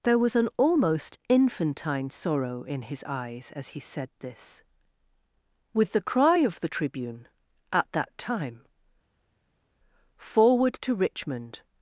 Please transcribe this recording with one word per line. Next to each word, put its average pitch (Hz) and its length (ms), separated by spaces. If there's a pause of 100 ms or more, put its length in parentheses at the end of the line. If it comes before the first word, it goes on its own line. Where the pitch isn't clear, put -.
There 240 160
was 240 160
an 233 220
almost 247 600 (100)
infantine 156 800
sorrow 131 540
in 135 180
his 120 240
eyes 123 460
as 139 180
he - 100
said 135 380
this. - 460 (1120)
With 220 160
the 208 100
cry 311 380
of 262 240
the 165 80
Tribune" 120 580 (460)
at - 220
that - 220
time," 139 480 (1500)
Forward 247 640
to 262 120
Richmond 131 680 (200)